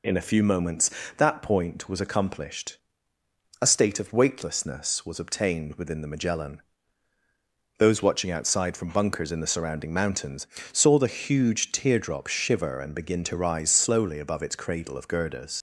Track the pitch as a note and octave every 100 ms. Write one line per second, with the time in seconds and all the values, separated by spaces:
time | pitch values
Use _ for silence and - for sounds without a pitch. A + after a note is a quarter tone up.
0 | - F2+ - A2 G#2 F#2 E2+ E2 - -
1 | - - D3+ - - G2 E2+ - - F#2
2 | G2 G#2 G2 - C#2+ - - - _ _
3 | _ _ _ _ _ - B2 - G#2+ G2+
4 | G2+ A2 C3+ - E2+ - - C2+ - -
5 | - E2 E2+ - G2+ E2 D2+ D2 E2 D#2
6 | D2+ D2 F2 E2 C#2+ D2 _ _ _ _
7 | _ _ _ _ _ _ _ _ G#2+ G#2+
8 | G2 - F#2 E2 - G2+ F2+ E2+ F2 G2+
9 | G#2 - D#2+ E2 D#2 - E2 D#2 D#2 E2+
10 | G2+ F#2+ C#2+ C2+ - - - - D3+ D3
11 | B2+ - - C#3 A#2+ A2 - - C#3 A#2
12 | - C#2+ - - - A2 D#2+ C2 C#2+ D2+
13 | D#2+ F2 E2+ F2 F2 D#2+ D#2 - - A2+
14 | G2 D2+ D2 D#2 D2 - - E2+ E2 C2+
15 | - E2+ D#2+ B1 C2+ -